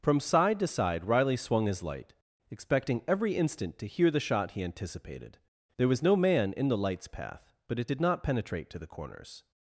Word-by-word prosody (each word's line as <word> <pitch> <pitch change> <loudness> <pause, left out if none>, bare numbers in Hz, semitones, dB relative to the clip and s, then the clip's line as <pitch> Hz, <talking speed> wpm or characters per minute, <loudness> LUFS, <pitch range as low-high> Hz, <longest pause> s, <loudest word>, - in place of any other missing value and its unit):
From 145 -2 +3
side 180 +8 +3
to 185 - +1
side 90 - -2
Riley 125 +4 +3
swung 115 -3 0
his 95 -3 -3
light, 70 -4 -9 0.3
expecting 130 -3 -1
every 195 +3 +1
instant 115 - -2
to 115 - -9
hear 170 +12 +3
the 150 -2 +1
shot 100 -9 -1
he 95 - -6
anticipated. 65 -7 -11 0.4
There 125 +1 +3
was 130 +1 +2
no 185 +5 +6
man 180 - +3
in 135 +6 -1
the 120 - +2
light's 95 -3 -3
path, - - -13 0.2
but 120 - -4
it 120 -1 -4
did 140 - -3
not 175 +1 +1
penetrate 120 -8 -3
to - - -12
the - - -13
corners. - - -14
125 Hz, 205 wpm, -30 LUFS, 100-165 Hz, 0.4 s, no